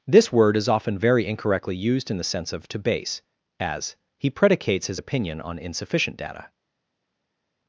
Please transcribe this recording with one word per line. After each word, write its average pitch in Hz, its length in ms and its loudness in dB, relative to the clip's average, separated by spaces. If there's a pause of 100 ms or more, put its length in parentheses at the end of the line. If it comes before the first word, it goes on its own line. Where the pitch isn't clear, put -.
This 196 240 6
word 107 260 6
is 107 100 0
often 110 300 0
very 113 300 2
incorrectly 101 480 -2
used 120 340 -2
in 107 80 -2
the 85 60 -4
sense - 300 -6
of 85 160 -10
to 110 100 -6
base; - 420 -4 (380)
as, 78 360 -6 (220)
"He 139 140 -2
predicates 165 560 0
his 92 120 -8
opinion 87 440 -6
on 85 180 -10
insufficient - 580 -4
data." - 340 -12 (1160)